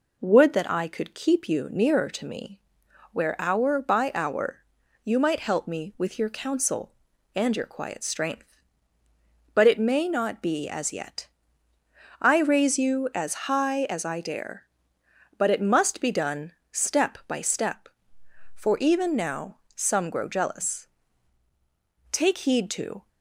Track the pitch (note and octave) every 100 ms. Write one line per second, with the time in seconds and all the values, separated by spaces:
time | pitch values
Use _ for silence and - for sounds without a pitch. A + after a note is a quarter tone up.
0 | _ _ F#3 A3 D4+ G3+ - E3+ E3 -
1 | E3 - - E4+ - D3+ C3+ F3+ B3+ C#4+
2 | D3 - C#3+ - - G3 _ _ _ -
3 | - F#3 D#3+ - E3+ G3 C4 C#4+ C#4 G#3
4 | C4+ - D3+ - - - _ _ _ _
5 | - A#3+ D4+ D#4+ - F#3 - E3 E3 -
6 | F#3+ - G#3+ A3 C4 C4+ - C3 - _
7 | _ _ _ F#3+ A#3+ A3+ - - - -
8 | - - D#3+ - _ _ _ _ _ _
9 | _ _ _ _ _ - A3 - A3 C4+
10 | F4 D4+ A3+ G#3 E3+ D#3 C#3+ D#3+ D3+ F#2+
11 | - - - _ _ _ _ _ _ _
12 | - - A#3+ D#4 D4 C#4+ C#4 C4+ C4 C4
13 | C4 F#3+ D#3 - - C4+ C4+ C4+ C#4 E3+
14 | E3 E3 E3 D3+ - - _ _ _ _
15 | _ _ _ _ G3+ G3 G3+ C4 G4+ -
16 | B3+ G3+ D3 D3 D#3+ _ _ - - C#4+
17 | B3 - - D3+ D#3+ - A3 - - _
18 | _ - - - - - A3 G3+ C#4+ E4+
19 | F4+ C#4 E3 C#3 E3 - _ - - G3+
20 | E3+ B2 G#2+ F#3+ F3 - - - - _
21 | _ _ _ _ _ _ _ _ _ _
22 | _ - E4+ F#4 C4+ B3+ F#3+ - - G3
23 | _ _